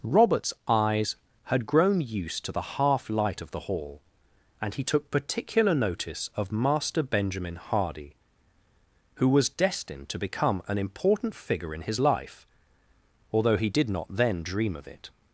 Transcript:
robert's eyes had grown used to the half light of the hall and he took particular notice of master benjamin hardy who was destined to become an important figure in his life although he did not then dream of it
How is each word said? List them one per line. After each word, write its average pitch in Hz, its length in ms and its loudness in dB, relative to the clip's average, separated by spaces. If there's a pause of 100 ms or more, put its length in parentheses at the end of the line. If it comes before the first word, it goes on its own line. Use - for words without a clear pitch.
robert's 170 500 4 (140)
eyes 107 480 2 (300)
had 123 200 0
grown 180 360 4
used 107 440 -4
to 95 60 -6
the 87 100 -2
half 139 480 0
light 107 320 0
of 82 100 -10
the 85 100 -6
hall 73 400 -6 (600)
and 107 140 -4
he 139 80 -4
took - 280 -2
particular 196 640 0
notice 95 600 -2
of 101 160 -4
master 143 520 0
benjamin 95 520 -2
hardy 80 600 -2 (1040)
who 135 80 4
was 135 200 4
destined 76 600 -4
to - 80 -6
become 101 500 -2
an 101 120 0
important 196 560 -2
figure 82 400 -4
in 82 60 -8
his 110 200 -4
life 113 480 -2 (840)
although 110 240 4
he 110 100 2
did 120 220 2
not 87 200 -2
then 98 320 2
dream 92 360 -2
of 69 100 -14
it 69 220 -18 (240)